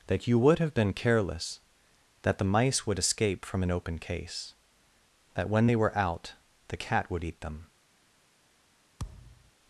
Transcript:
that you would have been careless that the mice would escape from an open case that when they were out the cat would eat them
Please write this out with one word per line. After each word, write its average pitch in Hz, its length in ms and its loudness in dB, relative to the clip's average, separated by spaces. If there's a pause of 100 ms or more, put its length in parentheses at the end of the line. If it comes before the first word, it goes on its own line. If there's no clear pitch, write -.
that 95 200 -2
you 120 120 4
would 151 200 6
have 160 140 -2
been 104 200 2
careless 101 640 -2 (640)
that - 160 0
the 98 120 2
mice 123 360 2
would 104 120 0
escape - 460 0
from 95 160 -2
an 90 100 0
open 87 280 -4
case - 560 -10 (800)
that 92 140 -4
when 110 180 4
they 120 120 4
were 110 200 2
out 90 380 -2 (340)
the - 80 -8
cat - 360 -2
would 85 140 -4
eat 80 160 -8
them 78 300 -12 (2000)